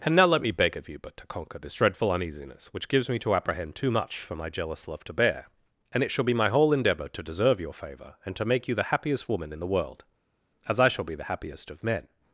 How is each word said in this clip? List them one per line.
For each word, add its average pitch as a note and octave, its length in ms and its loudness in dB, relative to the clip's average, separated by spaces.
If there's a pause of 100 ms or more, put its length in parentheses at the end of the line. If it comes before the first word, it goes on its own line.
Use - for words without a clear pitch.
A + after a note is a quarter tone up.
And D#3+ 120 2
now F#3 100 8
let E3 160 4
me A2+ 80 0
beg F2+ 280 2
of D2+ 120 -10
you D2+ 80 -10
but - 200 -14
to - 100 -18
conquer - 320 -10
this D2 160 -12
dreadful G#2 360 2
uneasiness, D2 640 -4
which - 160 -8
gives C3 180 2
me A#2 120 -2
to G#2+ 160 2
apprehend E2+ 400 -2
too C3 160 0
much - 280 0
for - 160 -10
my D#2+ 140 -6
jealous D#2+ 380 -6
love D#2 160 -10
to - 100 -10
bear; F2 340 0 (440)
and B2+ 100 0
it B2+ 80 0
shall C3 160 0
be A#2+ 80 2
my A2 160 4
whole D3 240 6
endeavour F#2 360 2
to - 120 -10
deserve F2+ 380 2
your D#2 120 -6
favour, C2+ 440 -14 (100)
and F#2+ 100 -6
to - 80 -4
make B2 240 0
you B2 60 -2
the G#2 160 0
happiest C#3+ 400 -2
woman D#2+ 240 -2
in D#2 60 -10
the F2 100 -4
world; F2 340 0 (640)
as G#2+ 140 0
I B2+ 80 8
shall G#2+ 160 0
be D#2+ 120 -6
the D2 120 -10
happiest E2+ 420 -8
of - 140 -14
men. G#2+ 240 -2 (260)